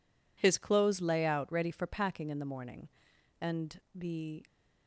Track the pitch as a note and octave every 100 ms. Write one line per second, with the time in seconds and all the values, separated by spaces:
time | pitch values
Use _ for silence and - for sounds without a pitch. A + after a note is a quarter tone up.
0 | _ _ _ _ G3 - - G#3 G#3 F#3+
1 | E3+ D#3+ D#3+ D3 C3 E3+ E3+ - F3 -
2 | G3 - D3+ D3 C#3+ C3+ B2 - D3 _
3 | _ _ _ _ E3+ E3 D#3 - _ F#3
4 | F3 E3 D#3+ D#3 - _ _ _